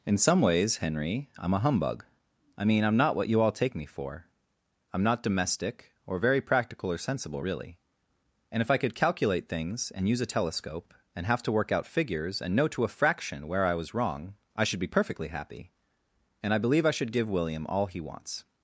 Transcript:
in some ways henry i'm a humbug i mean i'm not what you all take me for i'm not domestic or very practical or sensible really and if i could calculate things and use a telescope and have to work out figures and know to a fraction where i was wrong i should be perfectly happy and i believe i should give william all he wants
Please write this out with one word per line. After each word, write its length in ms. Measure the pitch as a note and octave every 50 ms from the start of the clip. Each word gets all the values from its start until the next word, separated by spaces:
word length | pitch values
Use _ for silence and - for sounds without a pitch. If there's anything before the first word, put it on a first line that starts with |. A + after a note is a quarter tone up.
| _
in 140 | - G2+
some 240 | G2+ - D3+ F3 F#3+
ways 360 | C#3 F2+ E2+ E2+ G2 A2+ -
henry 520 | - F#2 D#2+ D#2 D2+ D2+ D#2+ G2+ C3+ C#3+ _ _
i'm 160 | - - F2+ F#2+
a 60 | F#2+
humbug 460 | A2 D3 C#3+ F#2+ D2+ B1+ A#1+ A#1 - _ _ _ _ _ _ _ _ _ _
i 80 | - G2+
mean 180 | G#2+ A2 G#2+ G#2+
i'm 140 | G#2+ A2
not 180 | A#2 C#3+ D3+ -
what 140 | E2+ G2+ -
you 100 | A2+ A2
all 120 | A2+ A2
take 240 | G#2+ - - C3 -
me 100 | E2 D2
for 400 | - - - C#2 C2+ C#2+ E2+ - _ _ _ _ _ _ _ _ _ _ _ _ _ -
i'm 100 | F#2 G2
not 180 | A2+ A#2+ A#2+
domestic 720 | - A2 G2 F#2+ F2+ F2+ - - F2 F#2+ - - - _ _ _ _
or 100 | - F#2+
very 240 | F2+ G2+ B2 C3+ C#3
practical 500 | - - C#3+ B2+ A#2+ - - - - F#2+
or 60 | E2+
sensible 460 | E2 - - C3+ C3+ - D2+ C#2+ C#2+
really 360 | C#2+ F#2 F2 B1+ - - E2+ _ _ _ _ _ _ _ _ _ _ _ _ _ _ _
and 120 | - A2+
if 100 | A2+ -
i 60 | C#3+
could 180 | B2+ - A#2 -
calculate 540 | - D#3 E3 F3+ - C3+ A2 F#2 F2 - -
things 420 | F2+ E2 D#2+ E2+ A2 B2 - -
and 160 | - F#2+ F#2
use 140 | G2+ A#2+ A#2+
a 40 | B2
telescope 680 | - - A#2 F#2+ E2 - - - D2 D2+ E2+ - _ _ _ _ _ _
and 100 | F2 F2
have 180 | G#2+ A#2+ B2 -
to 80 | -
work 200 | G#2+ G#2+ G2+ -
out 140 | G2+ F2 -
figures 560 | - - E3 E3 A#2 F2 D#2 D#2 F2+ G2 -
and 140 | - F2+ F#2
know 140 | A#2+ D3+ D#3+
to 160 | - - A#2
a 20 |
fraction 600 | G2+ - - D3 D3+ E3 - - - - C#2+ D2
where 180 | D#2 F2+ G2 F#2+
i 80 | F2+ F2
was 200 | E2+ E2 - -
wrong 420 | A2+ B2 G2 C#2 C#2+ D#2+ F#2+ G2+ _ _ _ _
i 80 | A2 A2
should 160 | - - F2+
be 80 | F2+
perfectly 400 | - - G3 G#3+ - - - -
happy 440 | D#2+ E2 D2+ - _ - - - - _ _ _ _ _ _ _ _ _ _ _ _ _ _
and 120 | - G2+ G#2+
i 60 | G#2+
believe 260 | G#2 A#2 C#3+ E3 D#3
i 100 | D#3 D3
should 160 | - C#3 A#2
give 180 | A2 B2 A2+ A2
william 380 | G2 F2+ E2+ D#2+ D#2+ D#2+ D#2
all 200 | - F2+ G2 G2+
he 120 | F#2+ F2+ F2+
wants 460 | D2+ C#2 - - _ - - - - _ _ _